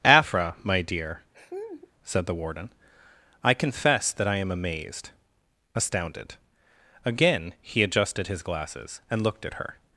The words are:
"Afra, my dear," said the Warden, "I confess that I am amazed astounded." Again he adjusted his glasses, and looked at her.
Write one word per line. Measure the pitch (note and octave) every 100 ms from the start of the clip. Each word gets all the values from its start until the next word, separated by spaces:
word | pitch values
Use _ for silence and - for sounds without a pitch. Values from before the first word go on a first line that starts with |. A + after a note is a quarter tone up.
"Afra, | B2 D3+ D3+ F#2 E2+ -
my | G#2 F#2+
dear," | E2+ F2 D#2+ - _ - - F#4 A4 F4 - _
said | - - E2+
the | E2+
Warden, | D#2+ D#2+ F2 _ _ _ - - _ _
"I | B2
confess | B2+ C#3+ - D3+ A#2+ -
that | - G2+
I | G2+
am | F#2+
amazed | F2+ F2+ D#2+ D#2 - - _ _ _ _ _ _
astounded." | - - G2 F2 - - - _ _ _ _ _ - B2
Again | A#2 E3 A#2+ E2+ -
he | - A#2
adjusted | G2+ G#2+ G2+ - F#2
his | F2+
glasses, | - E2 D2+ - D2+ - _
and | A2+
looked | A2 - -
at |
her. | - - - _